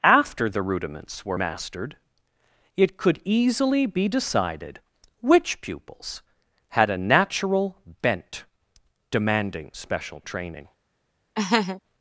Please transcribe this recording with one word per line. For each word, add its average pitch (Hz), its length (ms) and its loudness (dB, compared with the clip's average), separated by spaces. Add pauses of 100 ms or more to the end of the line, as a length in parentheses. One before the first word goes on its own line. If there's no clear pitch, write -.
After 202 460 4
the 98 140 -2
rudiments 82 600 -6
were 95 120 -4
mastered, 92 640 -6 (800)
it 190 200 4
could 165 280 2
easily 254 600 2
be 190 220 -2
decided 80 720 -2 (420)
which 330 420 2
pupils - 580 -12 (480)
had 110 220 4
a 95 60 -2
natural 190 840 0 (200)
bent - 440 -2 (640)
demanding 107 640 0
special - 480 -8
training. 85 460 -10 (1300)